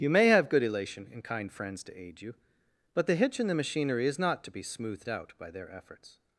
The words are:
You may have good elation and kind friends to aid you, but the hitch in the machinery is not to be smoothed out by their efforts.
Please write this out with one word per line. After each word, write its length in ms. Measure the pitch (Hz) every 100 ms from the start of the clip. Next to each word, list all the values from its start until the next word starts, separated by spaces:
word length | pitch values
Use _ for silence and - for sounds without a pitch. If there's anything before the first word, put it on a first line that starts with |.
You 80 | 143
may 200 | 185 226
have 200 | 214 143
good 140 | 147
elation 440 | 117 104 98 - 98
and 100 | 120
kind 280 | - 117 98
friends 320 | - 101 95
to 120 | -
aid 280 | - 90 87
you, 100 | 107 - _ _ _ _ _
but 120 | - 170
the 100 | 170
hitch 220 | 262 -
in 100 | 220
the 60 |
machinery 520 | 165 139 156 143 120 131
is 120 | 143
not 280 | 180 143 -
to 60 |
be 100 | 101
smoothed 480 | - - 113 98 -
out 240 | 104 80 -
by 120 | 85
their 200 | 92 85
efforts. 500 | 92 _ - - _ _